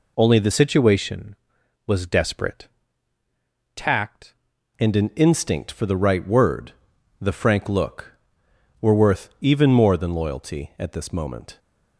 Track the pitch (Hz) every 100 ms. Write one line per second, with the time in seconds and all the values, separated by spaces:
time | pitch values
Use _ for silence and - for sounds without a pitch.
0 | _ - 113 117 104 - 147 160 117 98
1 | - 95 - - _ _ _ _ - 98
2 | 90 92 85 - - _ - _ _ _
3 | _ _ _ _ _ _ _ - - 120
4 | 104 _ - _ _ _ _ _ 110 104
5 | 107 - 160 156 - 80 - - 104 95
6 | 98 92 92 120 101 58 - _ _ _
7 | _ _ 98 - 117 101 - 98 73 -
8 | - _ _ _ _ _ _ _ 110 107
9 | 104 92 - _ 131 143 143 123 107 90
10 | 87 85 80 67 - 73 73 - 85 82
11 | - 90 76 58 - - _ _ _